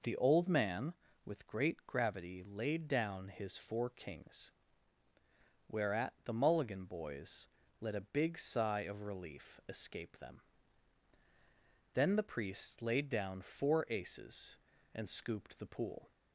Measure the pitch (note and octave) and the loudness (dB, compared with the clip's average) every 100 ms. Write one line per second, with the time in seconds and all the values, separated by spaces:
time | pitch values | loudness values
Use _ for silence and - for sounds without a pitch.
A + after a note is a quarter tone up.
0 | - - B2+ E3 F3 D#3+ G2+ F2+ D3 - | -2 4 6 6 6 4 4 0 -2 -6
1 | - _ - G2+ - G#2+ D3+ - - B2+ | -20 _ -10 -10 -6 0 0 0 -2 2
2 | A2+ F#2+ F2 F#2 F#2 G2+ C3 E3 D#3 C3 | 2 0 -6 -8 -8 -2 -2 -2 2 2
3 | G#2+ F#2+ F#2+ - G2 - - A2+ A#2+ - | 2 -2 -8 -6 -6 -6 -4 -2 -2 -4
4 | - D#2 - - - _ _ _ _ _ | -10 -10 -12 -14 -14 _ _ _ _ _
5 | _ _ _ _ - _ - G#2+ G#2 G#2+ | _ _ _ _ -20 _ -4 2 4 4
6 | B2 _ - A2+ C#3+ E3+ A#2+ F#2+ F#2 F2+ | 0 _ -4 4 6 6 2 -4 -6 -4
7 | D#2 C#2 - - - _ _ _ A2+ G2+ | -4 -6 -8 -10 -12 _ _ _ -2 -2
8 | F#2+ C#3+ E3 E3 - B2 A2 G#2 F2 G2+ | 0 0 0 0 -2 2 2 2 0 -4
9 | G#2 F#2+ F2 C#2 - - - - - F2+ | -4 -4 -6 -10 -14 -14 -8 -6 -4 -6
10 | E2 - B1 C2 _ _ _ _ _ _ | -8 -10 -14 -14 _ _ _ _ _ _
11 | _ _ _ _ - _ _ _ _ - | _ _ _ _ -20 _ _ _ _ 2
12 | D#3 G#3 G#3 - G2+ G2 - - A#2 B2+ | 4 4 0 -2 -2 -4 -8 -4 2 2
13 | C#3+ A#2 F#2+ F#2+ - - C#3+ D#3+ - A2 | 2 0 0 -4 -8 0 4 4 4 -2
14 | F2 - - - - - _ _ _ - | -2 -8 -8 -8 -8 -12 _ _ _ -6
15 | G#2+ - - G#2+ - - G#2 - A2 - | -2 -2 -2 -4 -4 -10 -8 -4 -4 -4
16 | - _ _ | -12 _ _